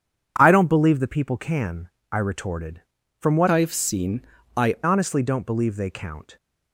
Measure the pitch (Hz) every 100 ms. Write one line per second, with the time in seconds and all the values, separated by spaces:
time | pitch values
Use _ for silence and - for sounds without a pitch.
0 | _ _ _ - 151 190 165 160 156 143
1 | 127 151 139 127 - 160 101 85 87 _
2 | _ 107 101 95 101 82 80 82 _ _
3 | _ _ 156 156 180 165 165 - - 98
4 | 92 117 - _ _ - 120 - 165 196
5 | - 147 127 131 98 113 117 101 98 -
6 | 87 76 - - _ _ _